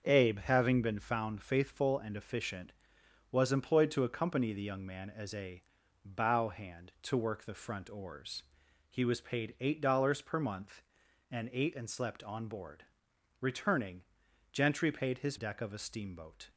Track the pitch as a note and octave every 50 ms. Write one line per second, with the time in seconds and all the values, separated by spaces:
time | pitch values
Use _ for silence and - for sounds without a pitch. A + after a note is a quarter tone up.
0 | - - C#3+ C#3 B2 A2+ G#2 G2+ - - C3 B2+ A#2+ B2 B2+ B2+ A2+ A#2 G#2+ G2+
1 | - - A#2 A2+ A2 A2 G#2+ G2+ - - C3+ C3+ C#3 - - - D3 C3+ C3+ C3+
2 | - G#2+ G2+ G#2 - - - A#2 - - G2 F2+ F2 - - _ _ _ _ _
3 | _ _ _ _ _ _ - B2+ C3 A#2+ C3+ C3+ - - D#3+ D#3 D#3 D3+ - C#3+
4 | B2+ A#2+ - - E3 F3+ - C#3 B2 A2 G#2 G2+ G2+ G2+ G2 F#2+ F#2+ F#2+ F#2 F#2
5 | F#2+ G#2 G#2 G#2+ G#2 G2 G#2 G#2 G2 F#2 F2+ F2+ _ _ _ _ _ _ _ _
6 | _ G2+ F#2+ A#2+ A2+ A2+ A#2+ A#2 A2+ G#2+ F2+ - G2+ F#2 E2+ E2+ F2 F2+ _ _
7 | - - C#3+ B2 A2+ A2 G#2+ - - - G2+ - - - A2 G2 F#2 - G2+ G#2
8 | F#2+ F2 D2+ C#2 - - - - - _ _ _ _ _ _ _ _ _ - -
9 | B2+ A#2+ A#2 - - - - A#2+ A2 G#2+ - _ B2+ C#3 D3+ D#3 D3 C3+ C3 C3
10 | C3+ C#3 C#3+ - - - - D#3+ D3+ A2+ G2 F#2 G2+ - - - _ _ _ _
11 | _ _ _ _ _ _ B2+ A#2 A2 B2 B2 B2+ C#3 E3 - C3+ A#2 G#2+ - -
12 | B2 A2+ - - - G#2 G#2 A2+ A2+ G#2+ A2 G2+ F2 D#2 D2+ - - _ _ _
13 | _ _ _ _ _ _ _ _ - C3 B2+ - - G3+ F#3+ C#3+ G#2+ F#2+ F2+ F#2
14 | - _ _ _ _ _ _ _ _ _ - - C#3 D3 D3 - E3+ D#3 D3 -
15 | C#3 C3 B2+ - - C#3+ C#3 - A2+ G#2 G2+ - A#2 G#2 G2+ G#2+ - - - A2+
16 | G#2 G2 F2+ E2+ D#2+ D#2 D#2 _ - - _